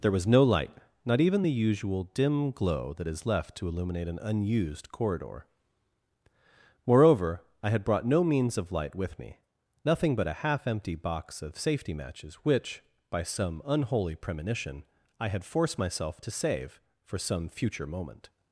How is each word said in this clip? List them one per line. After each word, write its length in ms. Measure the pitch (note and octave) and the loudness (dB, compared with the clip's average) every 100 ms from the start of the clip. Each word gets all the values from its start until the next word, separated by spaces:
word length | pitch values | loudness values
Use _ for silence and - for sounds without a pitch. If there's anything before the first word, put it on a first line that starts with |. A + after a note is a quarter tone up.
There 100 | A2 | 2
was 160 | F#2+ F2+ | 2 6
no 160 | B2 | 6
light, 280 | C3+ F2+ C2 - _ _ | 8 4 0 -10 _ _
not 160 | B2 A#2+ | 0 4
even 220 | E3+ G3+ | 4 4
the 100 | F3+ | 0
usual 540 | B2 A2 G2+ G2+ F#2+ F2+ | 2 2 0 -2 -2 -4
dim 380 | - C#3 D3 C#3+ | 0 0 2 -2
glow 420 | B2+ F#2 D2 B1+ | 0 0 0 -4
that 140 | D#2+ E2 | -6 -6
is 180 | D#2 A2+ | -4 -2
left 300 | G2 - - | -2 -2 -8
to 100 | F2+ | -6
illuminate 400 | E2+ F2+ F2 E2+ | -4 -4 -4 -4
an 100 | E2 | -6
unused 720 | G#2+ G#2+ G#2 A2+ D#2+ D2+ - | -2 -2 0 0 0 -6 -14
corridor. 540 | - A2+ E2 B1+ G1+ - _ _ _ _ _ _ _ _ _ _ _ _ _ - | -4 -2 -2 -6 -12 -18 _ _ _ _ _ _ _ _ _ _ _ _ _ 6
Moreover, 580 | B2 D#3+ B2 E2+ E2+ _ _ | 8 10 8 2 -4 _ _
I 80 | G#2+ | 0
had 140 | A2 | 0
brought 220 | G2+ G2+ A#2 | 2 2 4
no 180 | D3+ | 4
means 340 | F3 C#3+ B2 A2 | 4 4 2 -2
of 140 | F2 | -2
light 240 | E2+ D2 F2 | -4 -4 -4
with 240 | F#2 - | -6 -6
me, 200 | A#1+ - _ _ _ _ | -16 -18 _ _ _ _
nothing 320 | D3 E3 E3 A#2 | -2 2 2 2
but 120 | D#2+ | 0
a 120 | D2+ | -2
half 260 | D#3 D3 - | -2 -2 -2
empty 300 | A2 G2 E2 | -2 -4 -4
box 460 | E2+ E2 - - | -4 -4 -6 -12
of 160 | D#2 - | -12 -4
safety 360 | D#3 D3 - | -4 -2 -4
matches 420 | D#2 C2 - D#2 - | -8 -8 -12 -18 -6
which, 460 | D3+ C3 - - _ _ _ | 0 0 0 -16 _ _ _
by 140 | F2 | -6
some 380 | E2+ - F#2 D#2+ C#3 | -4 -4 -4 -4 -2
unholy 500 | D3 B2+ A#2 F2+ D#2 | -2 0 0 -2 -6
premonition, 720 | - D#2+ F2 A#2 D#2 C#2+ - _ _ _ | -8 -6 -4 -6 -6 -12 -16 _ _ _
I 80 | A2+ | -4
had 160 | F#2+ | -4
forced 340 | - D#3+ E3 - | -4 -2 -2 0
myself 440 | F2+ - D#2 - | -4 -2 -6 -8
to 120 | - | -12
save 480 | - D#3+ E2 C2 - _ _ | -6 -4 -4 -6 -16 _ _
for 140 | _ F#2+ | _ -8
some 320 | - F2+ E2 | -4 -4 -4
future 380 | - A2+ - C#2+ | -4 -4 -4 -8
moment. 420 | F2 D#2 A1 - _ _ | -6 -8 -12 -20 _ _